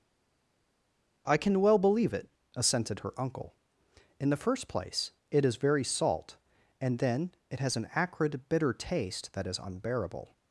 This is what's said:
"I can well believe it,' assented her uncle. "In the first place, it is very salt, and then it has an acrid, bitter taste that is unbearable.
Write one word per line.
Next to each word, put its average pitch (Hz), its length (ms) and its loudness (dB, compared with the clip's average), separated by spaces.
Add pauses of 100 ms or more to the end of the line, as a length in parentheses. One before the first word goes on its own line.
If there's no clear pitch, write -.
(1300)
"I 147 100 4
can 190 240 2
well 208 180 6
believe 196 360 4
it,' - 160 -6 (240)
assented 113 460 0
her - 200 -6
uncle. - 360 -6 (640)
"In 139 100 2
the 147 60 2
first 254 320 -2
place, - 420 -4 (220)
it 143 120 4
is 123 120 2
very 143 260 2
salt, - 540 -2 (440)
and 127 200 0
then 139 340 0 (160)
it - 80 -6
has 135 180 -2
an 113 200 -4
acrid, 151 520 -2
bitter 160 240 2
taste - 600 -6
that 95 160 -4
is 90 100 -6
unbearable. 95 760 -6 (140)